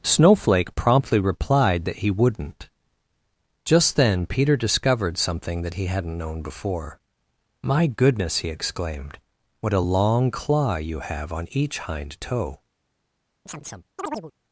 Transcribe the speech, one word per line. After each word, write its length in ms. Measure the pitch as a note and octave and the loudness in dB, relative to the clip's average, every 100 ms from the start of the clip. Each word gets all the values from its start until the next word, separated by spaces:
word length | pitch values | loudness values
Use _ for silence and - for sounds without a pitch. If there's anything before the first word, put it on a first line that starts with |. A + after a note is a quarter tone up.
Snowflake 680 | - - D#3+ G#3 - F#2 - | 0 6 8 8 4 2 0
promptly 460 | - - C3 - A2 | -2 4 2 4 0
replied 680 | F#2+ F2+ - C#3 A2+ F2 | 0 -4 0 2 4 2
that 120 | E2 - | -2 -2
he 120 | G#2 | -2
wouldn't. 600 | G2 B2 G#2+ C#2+ - - _ _ _ _ _ _ _ _ _ | 2 2 0 -10 -12 -20 _ _ _ _ _ _ _ _ _
Just 300 | - E3 - | 2 4 4
then 300 | - A#2+ F#2 | 4 2 2
Peter 320 | F2 - C#3 C#3 | 0 0 2 2
discovered 600 | A2 - C3+ B2 F#2+ - | 0 0 0 0 -2 -2
something 440 | - E2+ - F2 | -4 -4 -4 -4
that 140 | E2+ | -4
he 100 | E2+ | -4
hadn't 320 | F2+ F#2 E2+ E2 | -4 -4 -4 -6
known 240 | D#2+ D#2+ | -6 -8
before. 580 | D#2 - G2+ F2 D2+ - _ _ _ _ _ _ | -10 -8 -6 -6 -8 -16 _ _ _ _ _ _
"My 240 | B2+ C#3+ | -2 2
goodness," 520 | E3 A2+ C3 A2+ E2+ - | 2 4 2 4 -2 -2
he 120 | E2 | -6
exclaimed, 680 | D#2+ - - E2+ D2 C#2+ - _ _ _ _ | -6 -8 -6 -6 -6 -12 -16 _ _ _ _
"what 140 | A2 | 0
a 100 | G2 | 2
long 500 | F2+ F#2 G#2 A#2 B2+ | 2 2 4 2 0
claw 460 | - - D3 C3+ E2 | -2 -2 0 0 -2
you 240 | D#2 D#2+ | -4 -8
have 320 | - D2+ D2+ | -6 -8 -6
on 160 | E2 E2+ | -8 -4
each 280 | C3+ D3 - | -4 -4 -6
hind 420 | - D#2 C#2+ - | -6 -6 -8 -12
toe!" 400 | - B2 D#2+ C2 _ _ _ _ _ _ _ _ - D#3 - G2 _ - F4+ D4 D#3+ _ _ | -6 -4 -4 -8 _ _ _ _ _ _ _ _ -16 -16 -14 -16 _ -12 -8 -8 -10 _ _